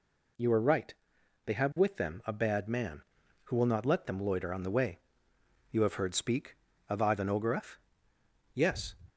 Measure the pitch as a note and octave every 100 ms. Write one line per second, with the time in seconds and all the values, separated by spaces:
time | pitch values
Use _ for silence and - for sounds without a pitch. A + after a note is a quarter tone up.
0 | _ _ _ - A#2+ A2+ A#2+ D3+ - -
1 | _ _ _ _ - A2 C#3 D#3 G3 -
2 | E2+ E2 - G#2+ A2+ G#2 G#2 A#2+ G#2 C#2+
3 | _ _ _ _ - B2 A#2+ A2 A#2+ E3+
4 | - F#2+ G2+ F#2 F2 F#2 F#2 A2+ A#2+ E2
5 | _ _ _ _ _ _ _ A2+ G#2 -
6 | F#2+ F2+ - B2+ - - _ _ _ G#2
7 | G#2 G2+ F#2+ G2+ A2+ D#3+ - - _ _
8 | _ _ _ _ _ - E3+ - - -
9 | -